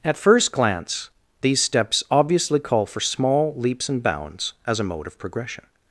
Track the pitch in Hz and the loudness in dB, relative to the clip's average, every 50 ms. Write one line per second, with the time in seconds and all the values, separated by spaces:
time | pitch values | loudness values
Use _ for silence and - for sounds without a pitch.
0 | - 156 151 - - 196 226 240 226 - - 151 120 107 92 85 82 - - - | 0 -2 -2 2 6 6 6 6 4 0 0 2 2 2 2 -2 -6 -8 -8 -10
1 | - - _ _ _ _ _ _ - 135 135 131 - - - 123 110 - - - | -10 -14 _ _ _ _ _ _ 0 2 2 2 0 2 2 0 2 2 -2 -4
2 | - _ 139 143 151 147 175 170 - - 151 143 - - 123 110 101 - - - | -2 _ 2 2 4 4 2 0 0 0 0 -2 2 2 2 2 2 0 -4 -6
3 | - - - - 131 131 135 147 156 156 135 131 120 123 127 123 - - 139 123 | -6 -4 -2 -2 0 2 2 2 0 -2 -2 -2 -2 -2 -2 -2 -4 -4 -4 0
4 | 120 110 80 73 76 76 85 92 - - - _ _ 120 113 107 104 95 85 78 | 0 -2 -2 -2 -8 -12 -10 -8 -8 -8 -8 _ _ -4 -2 -2 -2 -4 -4 -6
5 | 76 90 - _ - 95 - 117 120 117 - - _ _ _ _ _ _ | -8 -12 -12 _ -12 -8 -8 -8 -8 -8 -12 -14 _ _ _ _ _ _